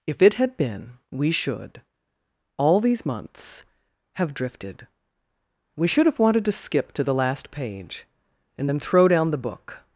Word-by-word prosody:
If 155 +1 -6
it 205 +2 +8
had 255 +1 -1
been 120 -1 -5
we 145 +4 -1
should, 165 - -4 0.8
all 155 +8 +4
these 240 0 0
months, - - -8 0.5
have 175 -6 -3
drifted. 125 -8 -9 0.9
We 165 +3 +1
should 310 - +4
have 310 -7 +2
wanted 225 -1 +4
to 210 - +2
skip 205 - -3
to 140 - -1
the 135 - 0
last 130 +1 -2
page 105 - -10 0.5
and 140 +1 -2
then 140 +1 -1
throw 180 +4 +5
down 160 -2 +3
the 150 - -1
book. 120 -6 -11
150 Hz, 165 wpm, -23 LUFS, 130-200 Hz, 0.9 s, it